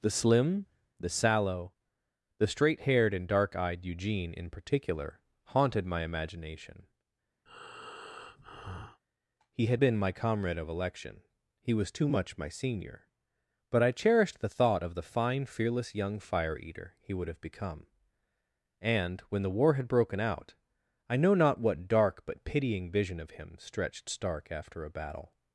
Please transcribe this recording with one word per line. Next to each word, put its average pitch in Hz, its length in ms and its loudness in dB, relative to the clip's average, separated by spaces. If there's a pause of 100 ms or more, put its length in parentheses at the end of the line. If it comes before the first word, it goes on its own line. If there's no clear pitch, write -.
The 107 100 2
slim, 139 540 2 (340)
the 87 100 -4
sallow, 98 640 0 (680)
the 107 80 4
straight 151 340 2
haired 117 320 4
and 90 140 -4
dark 101 280 2
eyed 87 300 -4
Eugene 90 480 -4
in 85 160 -10
particular - 720 -4 (320)
haunted 120 320 2
my 87 180 -2
imagination; 82 840 -8 (2500)
he 117 160 0
had 123 160 2
been 123 180 4
my 95 160 0
comrade 98 460 -2
of 78 100 -6
election 85 540 -8 (360)
he - 140 -2
was 107 180 0
too - 160 0
much 107 300 -2
my 73 120 -8
senior; - 600 -8 (600)
but 120 100 4
I 123 100 4
cherished 220 500 2
the - 120 -6
thought 113 300 4
of 87 100 -6
the 85 80 -4
fine 123 460 -2
fearless 120 480 -2
young 104 240 -2
fire 80 400 -2
eater 82 420 -14
he 101 140 -6
would 90 120 -2
have 82 140 -10
become - 460 -8 (920)
and, 92 420 0 (100)
when 101 100 2
the 98 80 0
War 127 240 4
had 131 160 -2
broken 117 300 2
out, 104 340 -2 (560)
I 123 80 0
know 175 160 6
not 160 260 6
what 92 300 0
dark 110 380 4
but - 180 -10
pitying 107 460 -2
vision 92 280 0
of - 120 -12
him 85 260 -16
stretched - 540 -6
stark 82 400 -6
after 78 340 -8
a 76 60 -10
battle. 76 420 -10 (220)